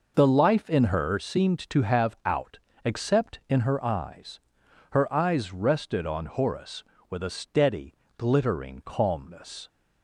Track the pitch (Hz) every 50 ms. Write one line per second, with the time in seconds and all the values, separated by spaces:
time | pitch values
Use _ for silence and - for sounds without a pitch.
0 | _ _ _ - 143 135 131 139 151 185 226 214 - - 165 143 123 90 92 87
1 | 71 76 98 - - - - 185 190 190 180 - - _ - 147 117 101 123 120
2 | 117 113 - _ _ 95 85 69 67 _ - - _ _ _ _ _ 117 110 -
3 | - - 196 220 233 - - - _ _ 143 131 110 135 135 139 120 120 110 90
4 | 73 71 - - - - - _ _ _ _ _ _ _ _ _ _ _ - 139
5 | 139 - 135 147 170 180 175 143 107 90 92 90 98 127 156 147 - _ - 95
6 | 80 78 78 78 87 85 - - 131 120 73 71 - - - - _ _ _ _
7 | _ _ 92 87 90 92 - - - _ _ 151 143 135 107 78 67 67 _ _
8 | _ _ _ - 120 120 127 143 127 123 95 78 65 67 65 67 _ - - -
9 | 113 98 87 73 69 82 87 - - - - - - _ _ _ _ _ _ _